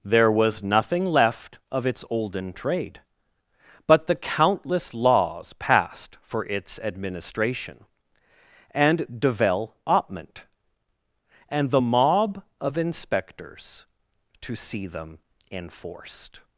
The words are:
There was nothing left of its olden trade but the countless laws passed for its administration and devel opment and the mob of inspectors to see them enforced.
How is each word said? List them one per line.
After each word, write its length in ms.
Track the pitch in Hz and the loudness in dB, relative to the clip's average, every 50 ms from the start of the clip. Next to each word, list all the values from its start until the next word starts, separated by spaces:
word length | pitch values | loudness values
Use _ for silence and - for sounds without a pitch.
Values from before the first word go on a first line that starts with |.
| _ | _
There 280 | 98 110 117 113 110 | 4 4 6 6 6
was 320 | 107 110 110 110 107 - 101 | 6 4 2 2 0 -2 -2
nothing 420 | 98 107 110 113 - 180 175 190 | 2 2 2 2 2 -2 -2 0
left 540 | 185 160 143 117 113 113 - - - - _ _ _ | 2 4 4 4 4 2 -4 -16 -20 -20 _ _ _
of 140 | - 131 120 | -6 -2 -2
its 180 | 127 120 - - - | -2 -4 -4 -8 -6
olden 440 | 117 113 110 101 92 95 92 92 90 | -4 -4 -4 -4 -6 -6 -8 -8 -10
trade 480 | - - 139 170 180 117 85 - - _ _ _ _ _ _ _ _ _ _ _ _ _ - - _ _ | -8 -6 -4 -4 -4 -6 -8 -12 -20 _ _ _ _ _ _ _ _ _ _ _ _ _ -20 -20 _ _
but 200 | - 156 160 - | 6 6 6 6
the 80 | - 175 | -2 -2
countless 760 | - - - - - 156 180 202 - _ 170 180 175 - - - | -2 -2 -6 2 4 4 4 4 0 _ -2 -2 -2 -2 -6 -6
laws 580 | 113 120 127 127 107 90 82 82 85 - - - | 2 4 6 6 6 4 0 -4 -12 -14 -16 -14
passed 640 | _ - - 131 107 87 - - - - - - _ | _ 0 2 4 4 2 0 -12 -16 -16 -18 -18 _
for 240 | _ _ - 110 101 | _ _ -6 -6 -4
its 340 | - 101 101 95 - - - | -4 -6 -6 -6 -8 -12 -8
administration 1040 | - 107 90 95 98 95 90 87 - - - 110 110 120 127 - - - 69 58 - _ _ _ _ _ _ _ _ _ _ _ _ _ _ _ _ _ | -8 -8 -8 -6 -8 -8 -8 -8 -10 -10 -4 -2 -2 -2 -2 -6 -10 -14 -16 _ -20 _ _ _ _ _ _ _ _ _ _ _ _ _ _ _ _ _
and 280 | - 139 147 151 160 160 156 - | 0 2 4 4 4 2 -2 -8
devel 640 | 123 113 143 135 120 98 117 98 90 98 110 - _ _ _ | -4 0 0 0 2 4 2 2 2 0 -2 -8 _ _ _
opment 600 | - 170 190 - - 98 87 76 _ _ - - _ _ _ _ _ _ _ _ _ _ _ _ _ _ _ _ _ _ _ _ _ | 0 0 0 0 -2 -12 -12 -12 _ _ -20 -20 _ _ _ _ _ _ _ _ _ _ _ _ _ _ _ _ _ _ _ _ _
and 220 | 143 147 143 131 | -2 -2 0 2
the 100 | 131 135 | 2 2
mob 640 | 127 117 120 123 131 147 170 202 220 214 196 202 _ _ _ _ | 4 4 4 4 4 4 4 2 0 0 -4 -10 _ _ _ _
of 160 | - 143 139 | -6 -4 -4
inspectors 1080 | 170 165 170 160 - - _ - 95 - - - - 82 73 - - - - - - - _ _ _ _ _ _ _ _ _ _ _ | -2 -4 -4 -6 -8 -4 _ -2 -2 -2 -6 -18 -18 -18 -18 -18 -18 -16 -16 -16 -16 -18 _ _ _ _ _ _ _ _ _ _ _
to 140 | - - 117 | -10 -10 -8
see 300 | - - - - 107 95 | -8 -6 -6 -6 -6 -8
them 340 | 90 82 82 78 80 80 78 _ _ _ _ _ _ | -8 -8 -10 -10 -10 -14 -20 _ _ _ _ _ _
enforced. 920 | 95 92 87 82 - - - 85 87 - - - - - - - - - _ _ _ | -10 -10 -10 -10 -16 -14 -14 -12 -12 -12 -16 -14 -14 -14 -14 -16 -18 -20 _ _ _